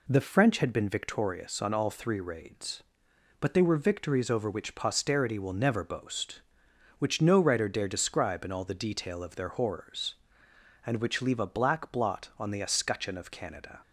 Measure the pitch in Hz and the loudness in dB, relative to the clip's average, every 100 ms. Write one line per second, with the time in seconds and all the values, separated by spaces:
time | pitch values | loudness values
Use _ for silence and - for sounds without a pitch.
0 | - 131 - - 220 - 139 113 104 104 | 2 0 4 6 6 6 0 2 0 -2
1 | - - 101 87 - - 104 107 107 - | -4 -2 -2 -4 -10 -4 -2 0 -2 -2
2 | 117 104 87 82 - - - - _ _ | -4 -2 -4 -10 -12 -14 -12 -12 _ _
3 | _ _ _ _ 147 185 175 156 208 202 | _ _ _ _ 2 4 6 4 2 0
4 | - 131 120 113 104 101 - - 113 - | 0 0 2 0 0 -4 -8 -4 -2 0
5 | - 143 123 107 95 95 139 107 82 78 | 0 0 0 -2 -4 0 0 0 -6 -10
6 | - - - - _ _ _ _ - _ | -8 -8 -8 -12 _ _ _ _ -20 _
7 | 139 - 160 196 156 120 104 107 101 101 | -2 4 6 6 6 4 2 0 -2 -2
8 | - 160 117 87 92 92 95 92 113 101 | -2 0 0 -2 -6 -6 -6 -4 -4 -6
9 | 95 87 87 - 90 - 117 82 - - | -8 -8 -8 -8 -8 -2 -2 -4 -12 -8
10 | - - _ _ - - - _ - 117 | -8 -10 _ _ -20 -20 -20 _ -6 -2
11 | 117 - 127 117 95 - 127 160 - 123 | -2 0 2 2 2 2 2 0 -4 0
12 | 110 92 - - 107 101 95 - - 117 | 0 -2 -12 -8 -6 -4 -2 -2 -2 -4
13 | - 92 85 - 87 - - - _ | -4 -8 -12 -14 -14 -14 -18 -20 _